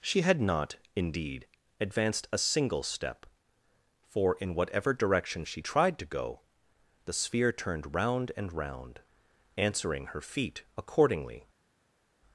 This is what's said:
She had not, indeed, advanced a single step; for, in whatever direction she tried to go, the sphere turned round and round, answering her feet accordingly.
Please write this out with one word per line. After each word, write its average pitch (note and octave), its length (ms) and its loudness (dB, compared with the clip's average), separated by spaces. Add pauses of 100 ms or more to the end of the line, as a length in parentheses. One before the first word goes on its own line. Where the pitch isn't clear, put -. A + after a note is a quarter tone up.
She - 200 0
had F3 200 4
not, E2 360 0 (180)
indeed, D#2 500 -4 (340)
advanced A2 520 0
a G#2+ 80 -2
single B2 420 0
step; - 460 -8 (800)
for, F#2+ 320 4
in F#2 140 -2
whatever G2+ 380 0
direction F#2 520 2
she - 160 -10
tried E3 380 2
to - 80 -8
go, B1+ 340 -6 (680)
the F2 80 -6
sphere A#2+ 380 2
turned D2+ 420 -4
round A#2+ 420 0
and G2+ 180 -4
round, C2 480 -6 (560)
answering E2+ 500 0
her - 140 -8
feet - 420 -6 (140)
accordingly. D2+ 680 2 (920)